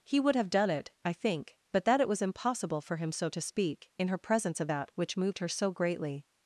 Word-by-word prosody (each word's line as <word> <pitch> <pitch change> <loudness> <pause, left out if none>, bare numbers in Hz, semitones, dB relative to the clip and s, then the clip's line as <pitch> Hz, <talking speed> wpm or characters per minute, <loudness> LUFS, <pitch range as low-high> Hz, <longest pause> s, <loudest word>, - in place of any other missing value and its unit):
He 280 - +3
would 285 0 +5
have 235 -6 +2
done 200 +2 +4
it, 150 -4 -2
I 175 - +1
think, 170 - -3
but 195 -2 +2
that 255 +4 +7
it 270 - +4
was 210 -1 0
impossible 190 -5 -1
for 170 +3 -4
him 165 -1 -3
so 165 0 -1
to 170 - -5
speak 170 -2 -2
in 185 0 +1
her 190 0 0
presence 195 -5 +1
of 160 - -2
that 145 -3 -2
which 175 +2 -2
moved 190 0 0
her 175 - -3
so 195 +4 +1
greatly. 170 -6 -2
180 Hz, 250 wpm, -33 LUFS, 165-210 Hz, -, that